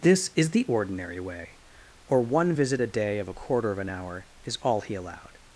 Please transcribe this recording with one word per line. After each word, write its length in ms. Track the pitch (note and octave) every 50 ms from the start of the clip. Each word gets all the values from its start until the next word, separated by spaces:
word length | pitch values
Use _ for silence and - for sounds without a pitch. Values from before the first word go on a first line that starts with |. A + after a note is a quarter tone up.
This 300 | - E3+ F#3 F#3 - - -
is 140 | - D#3+ D#3+
the 160 | D#3+ A3+ B3
ordinary 540 | - A#2+ A2 G2+ F#2+ F#2+ F2+ F2+ E2+ F2 F2+
way, 400 | F2+ F#2 F2 E2+ E2+ - - - - - - - - - - - -
or 140 | - D3 B2+ A#2+
one 300 | A#2 C3 D#3+ E3+ F3
visit 300 | E3 D3 C#3 B2+ C#3 C3
a 60 | A#2+
day 320 | A2+ - A2+ G#2+ G#2 G#2 G#2
of 100 | G2 G#2+
a 60 | A2+
quarter 380 | - - - C3+ A#2+ A2 G#2+
of 80 | G2 G2
an 80 | G2
hour 400 | F#2+ F#2+ F#2 F#2 F2+ F2 F#2 - - - - -
is 140 | B2 A2+ -
all 220 | - C3 A2+ G#2
he 120 | - - G#2+
allowed. 440 | F#2+ F2+ F2 E2+ - - - - - - - -